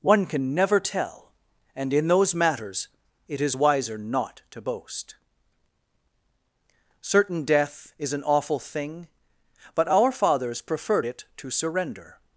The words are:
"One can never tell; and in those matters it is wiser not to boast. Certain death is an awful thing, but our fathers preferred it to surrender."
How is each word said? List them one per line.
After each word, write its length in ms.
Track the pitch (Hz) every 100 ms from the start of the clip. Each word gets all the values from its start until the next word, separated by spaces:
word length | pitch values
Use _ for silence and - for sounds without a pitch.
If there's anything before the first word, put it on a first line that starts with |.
"One 240 | 165 208
can 300 | 170 143 131
never 240 | 151 190 202
tell; 520 | - 196 104 - _ _ _ _ _
and 180 | 135 135
in 140 | 139 160
those 260 | 185 196
matters 520 | 170 170 127 104 95 - _ _ _ -
it 120 | 139
is 160 | 143
wiser 440 | 127 147 139 113 110
not 440 | 107 127 101 - _
to 100 | 120
boast. 540 | 113 107 - - - - _ _ _ _ _ _ _ _ _ _ _ _ _ _ _ _ _ _
Certain 440 | - 202 202 170 143
death 480 | 147 143 - - _
is 160 | 143
an 100 | 143
awful 360 | 143 147 - 143
thing, 480 | - 156 147 165 170 _ _ _ _ _ - -
but 120 | 165
our 240 | 185 254
fathers 500 | 254 190 139 123 117
preferred 440 | - 156 - 202
it 220 | 120 - - -
to 120 | 135
surrender." 720 | - 160 175 170 92 85 - _